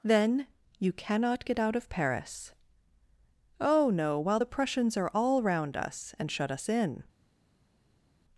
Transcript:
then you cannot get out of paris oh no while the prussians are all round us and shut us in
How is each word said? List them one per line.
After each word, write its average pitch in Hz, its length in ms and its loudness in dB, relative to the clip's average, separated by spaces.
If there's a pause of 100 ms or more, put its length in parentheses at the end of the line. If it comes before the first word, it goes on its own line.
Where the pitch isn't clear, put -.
then 220 440 4 (320)
you 185 120 2
cannot 240 540 -2
get 240 140 0
out 220 160 0
of 240 140 -4
paris - 640 -4 (1040)
oh 294 320 4
no 151 280 0
while 196 200 0
the - 100 0
prussians 254 500 0
are 185 160 0
all 247 300 2
round 165 340 0
us - 440 -6
and 156 100 -2
shut 139 220 -4
us - 160 -6
in 208 340 -2 (1400)